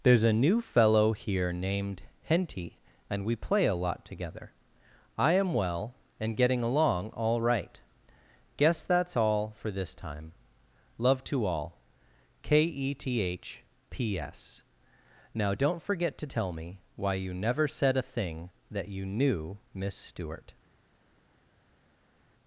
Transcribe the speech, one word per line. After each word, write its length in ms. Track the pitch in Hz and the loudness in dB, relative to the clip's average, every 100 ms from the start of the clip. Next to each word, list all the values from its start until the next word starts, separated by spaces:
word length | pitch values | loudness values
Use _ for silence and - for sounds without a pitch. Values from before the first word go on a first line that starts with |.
There's 200 | 127 120 | 6 6
a 100 | 113 | 6
new 280 | 110 143 226 | 4 4 2
fellow 520 | - 127 110 110 110 | 2 4 6 6 4
here 400 | 107 - 95 90 | 2 -2 0 0
named 480 | 87 95 101 98 98 - _ | -2 -2 -2 -4 -6 -12 _
Henty, 520 | - 170 180 - 85 - _ _ _ | -2 0 0 -6 -8 -12 _ _ _
and 160 | 101 | -4
we 120 | 101 | -2
play 300 | 117 - 208 139 | -4 -2 0 2
a 80 | |
lot 280 | 90 87 - | 0 -2 -4
together. 480 | - 85 85 85 - _ _ _ _ - _ | -10 -8 -8 -8 -16 _ _ _ _ -20 _
I 180 | - 131 | -2 2
am 200 | 185 190 | 2 2
well, 400 | 135 90 85 113 - _ _ | 0 0 -2 -6 -12 _ _
and 160 | 110 | -4
getting 280 | 110 123 127 | 2 2 2
along 460 | 117 139 151 90 98 | 0 2 2 0 -4
all 300 | - 113 117 | -2 0 2
right. 400 | 117 113 - - _ _ - - _ _ _ - | 2 0 -4 -16 _ _ -20 -20 _ _ _ 2
Guess 280 | 147 170 | 2 2
that's 300 | - 180 175 | 0 0 2
all 380 | 123 110 107 107 | 2 2 2 -2
for 140 | 107 107 | -6 -6
this 240 | 95 92 | -4 -6
time. 380 | - 80 73 80 - _ _ _ _ _ - | -6 -8 -8 -12 -18 _ _ _ _ _ 0
Love 260 | 120 131 | 2 2
to 200 | - 135 | 0 0
all. 320 | 101 80 78 - _ _ _ _ _ _ | 0 0 -4 -12 _ _ _ _ _ _
K 220 | - 151 | 2 2
e 320 | 165 - 135 | 2 -2 -4
t 260 | 139 135 123 | -2 -2 0
h 420 | 90 90 - - _ _ _ | 0 -4 -10 -16 _ _ _
P 260 | - 113 92 | -4 -2 -2
S 460 | 73 - - - _ _ _ _ _ - - | -4 -8 -12 -14 _ _ _ _ _ -20 -10
Now 180 | 113 101 | -2 -2
don't 320 | 101 143 170 | 2 0 0
forget 340 | - 185 165 - | -4 -2 -2 -4
to 80 | |
tell 280 | 143 123 95 | -4 -2 -2
me 240 | 82 82 95 _ - | -4 -8 -12 _ -4
why 180 | 98 | -2
you 180 | 95 92 | 0 -2
never 340 | 90 107 135 151 | -2 -2 0 -2
said 300 | - 135 131 | 0 0 0
a 60 | |
thing 480 | - - 92 80 85 _ _ | -2 -4 -4 -6 -10 _ _
that 160 | 101 90 | -6 -6
you 180 | 95 95 | -6 -4
knew 520 | 104 139 90 78 98 _ 95 | 0 0 0 -4 -10 _ -6
Miss 200 | 98 - | -4 -4
Stewart. 580 | - - 78 78 - _ _ _ _ _ _ _ _ _ _ _ _ _ _ _ _ _ _ _ | -8 -8 -8 -10 -14 _ _ _ _ _ _ _ _ _ _ _ _ _ _ _ _ _ _ _